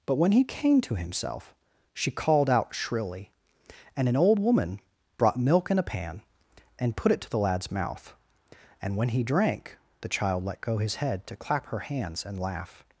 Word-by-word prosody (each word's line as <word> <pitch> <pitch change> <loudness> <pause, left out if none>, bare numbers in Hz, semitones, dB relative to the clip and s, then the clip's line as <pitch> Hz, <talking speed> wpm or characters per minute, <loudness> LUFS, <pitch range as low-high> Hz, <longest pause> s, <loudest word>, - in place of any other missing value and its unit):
But 135 - +1
when 170 +7 +4
he 245 +5 +7
came 290 +1 +4
to 120 - -4
himself, 90 -1 -6 0.4
she - - -1
called 150 -3 +3
out 125 - +3
shrilly, 100 -4 -4 0.6
and 130 -2 +1
an 120 - +2
old 195 +9 +6
woman 200 - +2 0.4
brought - - +4
milk 155 +9 +3
in 195 - +3
a 185 - +3
pan 90 - -7 0.6
and 120 -3 -1
put - - +3
it - - +1
to - - -10
the - - -2
lad's 95 -3 0
mouth: 95 -3 -5 0.7
and 100 +1 -4
when 115 +3 +1
he 125 +1 0
drank, 160 - 0 0.2
the - - -7
child 95 -2 0
let 100 0 -6
go 115 -1 -2
his 105 -1 -1
head 125 -10 -3
to - - -10
clap - - -3
her - - -5
hands 100 - -5
and 100 -1 -8
laugh. 90 -1 -7
115 Hz, 195 wpm, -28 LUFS, 95-145 Hz, 0.7 s, he